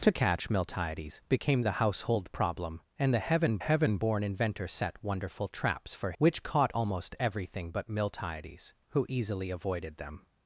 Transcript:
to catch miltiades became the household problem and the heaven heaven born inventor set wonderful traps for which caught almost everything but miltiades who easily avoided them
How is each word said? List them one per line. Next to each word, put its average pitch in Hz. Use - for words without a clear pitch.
to 220
catch 92
miltiades 82
became 131
the 107
household 107
problem 85
and 135
the 117
heaven 151
heaven 131
born 107
inventor 101
set -
wonderful 98
traps -
for 92
which 156
caught -
almost 101
everything 92
but 98
miltiades 85
who 139
easily 98
avoided 87
them 76